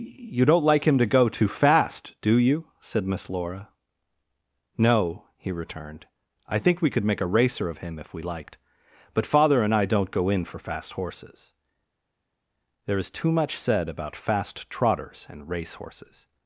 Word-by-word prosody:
"You 235 - -2
don't 155 +2 +5
like 150 0 +4
him 145 -3 +6
to 120 - +4
go 125 +1 +4
too 110 - +1
fast, - - +2
do 110 +2 +4
you?" 140 +7 +2
said 110 -4 -3
Miss 95 -1 -4
Laura. 90 +3 -6 1.1
"No," 110 -7 +2
he 95 - -7
returned. 80 -3 -10 0.4
"I 105 - -1
think 175 - +2
we 155 - +3
could 105 - -2
make 105 -1 0
a 90 - 0
racer 115 0 +1
of 80 - -8
him 85 -2 -10
if 75 - -15
we 80 -3 -10
liked, 85 -3 -9 0.6
but - - -1
father 150 -3 +5
and 110 0 +2
I 105 -2 +3
don't 95 -2 0
go 90 -1 -1
in 100 -3 +1
for - - -12
fast - - -8
horses. - - -10 1.3
There 100 - -1
is 95 -2 -3
too 165 - -1
much 160 -2 0
said - - +1
about - - -9
fast - - -4
trotters - - -2
and 75 -1 -16
race 85 -1 -6
horses. - - -16
105 Hz, 180 wpm, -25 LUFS, 90-135 Hz, 1.3 s, him